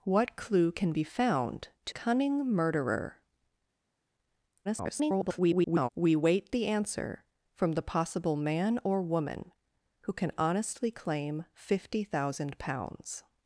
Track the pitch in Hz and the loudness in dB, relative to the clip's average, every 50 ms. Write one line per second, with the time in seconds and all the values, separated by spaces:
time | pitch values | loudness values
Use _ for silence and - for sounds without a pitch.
0 | _ 190 185 202 240 - - - - - 214 180 170 170 170 - 190 170 156 160 | _ 2 2 2 2 2 -4 -14 -4 2 4 4 4 4 2 0 0 0 2 0
1 | 156 - - - 247 240 170 131 123 - - - - - _ _ _ - - - | -2 -2 0 0 2 2 2 2 0 -2 -4 -8 -12 -16 _ _ _ -12 -12 -4
2 | - 233 240 254 277 277 285 285 285 254 220 175 160 165 160 151 135 117 107 - | 0 0 2 2 2 2 0 0 0 2 2 2 2 2 2 2 0 0 0 -2
3 | - - - _ _ _ _ _ _ _ _ _ _ _ _ _ _ _ _ _ | -2 -8 -12 _ _ _ _ _ _ _ _ _ _ _ _ _ _ _ _ _
4 | _ _ _ _ _ _ _ _ _ _ _ _ _ 202 226 - 87 - - - | _ _ _ _ _ _ _ _ _ _ _ _ _ -6 -4 -4 -4 -6 -4 -2
5 | 196 202 196 190 196 190 - - 180 170 170 185 175 165 165 170 139 - _ 175 | 0 0 0 0 0 -2 0 2 2 4 4 4 2 2 2 2 2 0 _ 0
6 | 170 165 160 151 147 165 175 196 - - - 247 220 - 214 208 208 - - - | 2 4 4 4 4 4 4 2 0 -2 -2 -2 0 0 0 -2 -2 -2 -4 -6
7 | - - - - _ _ _ _ _ _ _ - 190 165 156 160 - - - 165 | -6 -6 -8 -10 _ _ _ _ _ _ _ -2 0 0 0 -2 -4 -2 -2 -2
8 | 165 - - 175 165 165 151 147 147 151 156 165 185 214 233 240 - 196 190 196 | -2 -2 -4 -2 -2 0 0 0 0 0 0 0 0 0 0 0 0 0 0 0
9 | 180 165 165 165 151 - - - - - _ _ _ _ _ _ _ _ _ _ | 0 0 0 0 0 -2 -6 -8 -10 -14 _ _ _ _ _ _ _ _ _ _
10 | - - 190 - 185 160 - - 160 160 175 202 220 - - - - 226 - - | -8 -8 -4 -2 -4 -4 0 0 0 0 0 0 -2 -4 -6 -4 -4 -4 -4 -4
11 | - 190 151 147 143 147 151 156 165 _ _ - - - 196 190 - - - 220 | -4 -2 -2 -2 -2 -4 -4 -6 -8 _ _ -20 -2 -2 -2 -2 0 -4 -4 -4
12 | 208 - - 147 139 143 139 - 147 143 - _ - - 135 131 95 - - - | -4 -2 -2 -2 -2 -2 -2 -4 -6 -6 -6 _ -6 -6 -4 -4 -6 -8 -10 -14
13 | - - - - - _ _ _ _ | -14 -14 -14 -14 -16 _ _ _ _